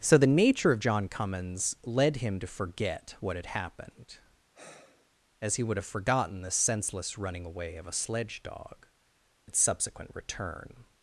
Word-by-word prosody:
So 155 - +10
the 140 -2 +7
nature 210 - +6
of 120 - +1
John 105 -3 +1
Cummins 95 -2 -3
led 135 +4 +3
him 110 -7 -3
to 90 - -8
forget 90 -1 -5
what 95 -2 -4
had 85 0 -9
happened, - - -9 1.2
as 105 -1 0
he 120 - +1
would 110 -3 -2
have - - -5
forgotten 105 -2 0
the 95 - -9
senseless 100 -3 +1
running 95 -4 -7
away 85 -1 -9
of 80 - -14
a 85 - -13
sledge 115 +4 -3
dog, - - -15 0.6
its - - 0
subsequent - - +3
return. - - -10
105 Hz, 160 wpm, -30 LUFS, 90-120 Hz, 1.2 s, So